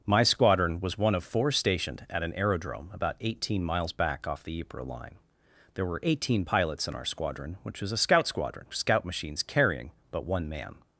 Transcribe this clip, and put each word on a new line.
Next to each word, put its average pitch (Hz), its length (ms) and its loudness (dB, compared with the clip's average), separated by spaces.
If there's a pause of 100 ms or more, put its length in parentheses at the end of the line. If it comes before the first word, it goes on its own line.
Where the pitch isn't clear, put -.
My 104 180 6
squadron 92 560 6
was 92 180 -4
one 107 160 4
of 90 100 0
four 131 280 0
stationed - 580 0
at 85 140 -4
an 85 100 -4
aerodrome 87 580 -2
about 90 300 -2
eighteen 107 420 -2
miles 85 300 0
back 76 340 0
off 76 160 -4
the 82 160 -6
Ypres 65 280 -8
line. 62 280 -10 (580)
There 95 120 -2
were 87 160 -2
eighteen 131 440 2
pilots 85 440 0
in 69 80 -6
our 64 100 -8
squadron, 73 580 -4
which - 180 -10
was 98 100 -6
a 113 60 -4
scout - 300 4
squadron, - 420 -6
scout - 360 2
machines 78 360 -6
carrying 80 500 2 (200)
but 64 140 -4
one 85 240 -2
man. 65 260 -8 (240)